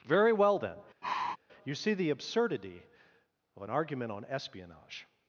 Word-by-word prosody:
"Very 220 +3 +7
well 205 -2 +6
then. - - -6 0.9
You 140 - -4
see 215 +9 +1
the 185 -6 0
absurdity 100 - -1 0.7
of 100 - -18
an 100 - -10
argument 140 -4 -2
on 100 0 -9
espionage. 95 - -9
140 Hz, 135 wpm, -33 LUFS, -, 0.9 s, Very